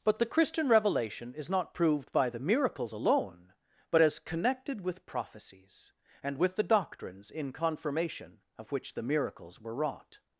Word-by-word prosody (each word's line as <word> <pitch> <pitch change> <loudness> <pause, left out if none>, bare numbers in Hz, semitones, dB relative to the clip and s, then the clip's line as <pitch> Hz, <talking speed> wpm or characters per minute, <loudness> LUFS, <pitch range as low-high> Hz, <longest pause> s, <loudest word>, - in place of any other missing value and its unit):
But 215 0 +3
the 235 - +3
Christian 320 +4 +3
revelation 125 - +3
is 150 0 -5
not 185 -2 0
proved 155 -5 +2
by 130 - +3
the 120 -1 -8
miracles 200 - +1
alone, 90 -4 0 0.4
but 165 -1 +7
as 155 -2 +6
connected 250 - -2
with 180 -1 -5
prophecies, 95 0 -6 0.3
and 140 0 -4
with 185 +3 +2
the 215 - +2
doctrines 120 - 0
in 145 -4 -5
confirmation 160 +1 -3 0.2
of - - -14
which - - -1
the - - -5
miracles 120 - -2
were 115 +1 -8
wrought.' 150 +2 -4
155 Hz, 160 wpm, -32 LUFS, -, 0.4 s, but